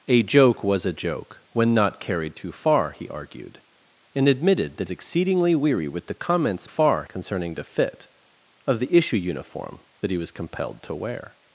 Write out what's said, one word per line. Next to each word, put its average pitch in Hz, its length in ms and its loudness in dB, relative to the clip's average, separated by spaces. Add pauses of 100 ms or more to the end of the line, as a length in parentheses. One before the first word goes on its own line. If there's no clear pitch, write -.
A 123 160 6
joke 131 400 4
was 98 220 0
a 92 80 0
joke, - 480 -8 (100)
when 117 220 2
not 107 260 2
carried 80 360 -4
too - 180 -12
far, 98 400 0
he 90 180 -14
argued, - 520 -14 (540)
and 139 120 4
admitted 135 500 2
that - 140 -4
exceedingly 175 640 0
weary 135 320 2
with 78 200 -6
the - 80 -6
comments 147 540 -2
far 117 440 2
concerning 90 460 -6
the - 100 -8
fit - 420 -4 (600)
of 123 140 0
the 143 140 -2
issue 160 220 4
uniform - 640 -6 (200)
that 95 100 -4
he 92 60 0
was 85 140 -4
compelled 64 520 -8
to - 120 -8
wear. 107 420 -10 (180)